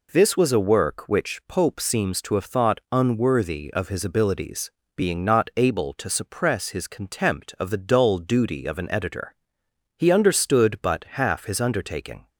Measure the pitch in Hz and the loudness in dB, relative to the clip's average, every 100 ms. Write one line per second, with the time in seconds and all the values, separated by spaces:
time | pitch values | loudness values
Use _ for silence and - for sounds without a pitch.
0 | _ 156 208 - 160 117 95 110 76 - | _ 4 4 4 4 4 4 4 4 -2
1 | - 101 - - - - 165 - - 117 | 0 0 0 -12 -6 0 0 0 -2 0
2 | 95 90 - 101 - 127 117 101 _ 127 | -2 -4 -2 -2 -2 0 0 0 _ 0
3 | 127 110 123 131 87 76 73 - 92 95 | 0 2 2 2 -2 -6 -6 -6 -4 -4
4 | 101 110 104 92 80 - - _ _ - | -2 0 0 0 -6 -8 -12 _ _ -4
5 | 92 85 92 113 - - 127 98 71 - | -2 -2 2 2 0 0 0 0 -6 -8
6 | - - - - 175 113 - 92 - - | -6 -6 -6 -4 -2 -2 -4 -8 -8 -12
7 | 98 - 185 82 - - 92 101 95 127 | -12 -4 -2 -2 -10 -8 -4 -4 0 4
8 | 120 92 85 120 117 71 64 78 87 107 | 4 0 0 0 0 -4 -6 -6 -4 -4
9 | 90 - - _ _ _ _ _ _ _ | -4 -8 -12 _ _ _ _ _ _ _
10 | 170 185 202 - - 131 110 101 92 82 | 2 6 4 2 2 4 4 2 -4 -4
11 | - - 123 82 - 98 123 104 - 76 | -6 -4 -2 -2 -4 -2 -2 -2 -4 -8
12 | - 58 _ | -8 -16 _